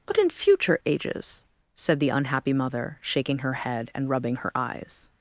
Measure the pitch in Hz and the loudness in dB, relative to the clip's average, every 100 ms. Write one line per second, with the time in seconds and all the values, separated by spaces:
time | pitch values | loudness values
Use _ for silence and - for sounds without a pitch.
0 | - - 359 - - 392 - 160 - 147 | 0 2 2 4 4 4 4 2 2 -2
1 | - - - - _ _ _ - - 147 | -2 -6 -8 -12 _ _ _ -4 0 2
2 | 143 139 135 135 135 135 131 127 127 147 | 2 2 0 0 0 0 0 -4 -6 -8
3 | - 143 131 139 131 131 127 120 117 - | -2 -2 0 -2 -2 -4 -4 -4 -4 -4
4 | 135 131 123 127 - - 123 - - - | -2 0 0 -4 -4 -4 -4 -6 -10 -12
5 | - _ | -12 _